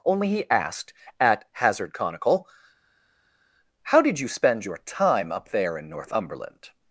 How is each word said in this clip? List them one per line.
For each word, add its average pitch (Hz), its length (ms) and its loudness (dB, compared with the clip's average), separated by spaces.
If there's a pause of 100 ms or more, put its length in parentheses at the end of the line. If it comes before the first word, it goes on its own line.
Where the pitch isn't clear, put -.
Only 196 240 2
he 208 200 -2
asked, 90 440 0 (260)
at 113 320 4
hazard 104 420 0
conical: 117 540 0 (1400)
"How 320 180 6
did 226 180 0
you 131 80 -6
spend 117 380 0
your 87 120 -8
time 113 540 -2
up - 180 -8
there 90 280 -2
in 78 100 -12
Northumberland?" 76 840 -10 (180)